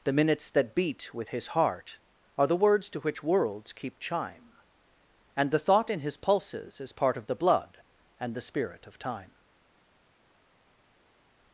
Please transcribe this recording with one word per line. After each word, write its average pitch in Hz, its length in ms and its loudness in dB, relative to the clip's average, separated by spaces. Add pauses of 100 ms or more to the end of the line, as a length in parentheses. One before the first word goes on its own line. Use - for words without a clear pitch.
The 135 100 -2
minutes 151 380 2
that 123 220 2
beat 180 400 -4
with 117 160 -8
his 123 180 -2
heart 139 520 -2 (380)
are 139 100 4
the 160 80 2
words 208 340 4
to 156 120 -6
which 151 200 -4
worlds 139 500 0
keep - 280 -10
chime, 127 540 -8 (800)
And 139 160 0
the 151 80 2
thought 202 300 4
in 202 100 -2
his 151 180 -2
pulses - 640 0
is 135 100 -2
part 131 260 0
of 113 100 -10
the 127 80 -2
blood 160 420 2 (420)
and 120 140 -6
the 120 80 -4
spirit - 460 -4
of 104 100 -20
time. 107 360 -10 (2250)